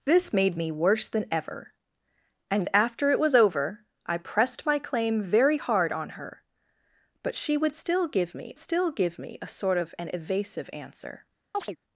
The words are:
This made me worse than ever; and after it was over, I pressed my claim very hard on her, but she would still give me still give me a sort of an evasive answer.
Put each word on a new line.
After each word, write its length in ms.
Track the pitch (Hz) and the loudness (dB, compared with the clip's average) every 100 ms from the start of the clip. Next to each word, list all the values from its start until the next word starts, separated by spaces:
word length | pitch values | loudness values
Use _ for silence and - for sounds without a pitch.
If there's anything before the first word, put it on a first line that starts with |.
This 280 | - 349 - | 4 4 4
made 240 | 196 196 165 | 2 2 0
me 140 | 165 | -4
worse 380 | 156 175 214 - | 0 2 2 0
than 160 | 214 208 | -2 0
ever; 420 | 165 - - - _ _ _ _ _ _ _ _ | -2 -4 -12 -14 _ _ _ _ _ _ _ _
and 200 | 208 175 | -2 2
after 380 | 202 240 - 285 | 2 2 2 2
it 80 | 277 | 4
was 160 | 302 | 6
over, 500 | 262 208 151 147 208 _ _ - | 6 6 4 -4 -6 _ _ -6
I 100 | 170 | -6
pressed 480 | - - 247 - | -2 2 2 0
my 140 | 320 294 | -2 -2
claim 420 | 294 240 226 220 | -2 -2 0 0
very 380 | 190 214 269 302 | 2 4 4 2
hard 320 | - 208 165 | 0 2 2
on 200 | 160 160 | -2 -6
her, 320 | 160 143 - _ _ _ _ _ _ _ _ | -10 -12 -14 _ _ _ _ _ _ _ _
but 140 | - | -6
she 200 | - - | -4 0
would 200 | 294 311 | 2 0
still 320 | - - 359 330 | -2 -2 0 0
give 260 | 196 175 | 0 -2
me 220 | - - - | -6 -12 -10
still 320 | - 349 359 | -4 -2 -2
give 260 | - 175 - | 0 -2 -2
me 220 | 131 - | -14 -12
a 60 | 175 | -10
sort 320 | - 190 180 | -4 0 0
of 180 | 165 - | -2 -8
an 100 | 170 | -6
evasive 580 | 175 160 190 202 - 139 | -6 -2 -2 -2 -6 -8
answer. 540 | 147 135 - - - _ _ _ 415 - - _ | -12 -10 -10 -10 -14 _ _ _ -8 -8 -12 _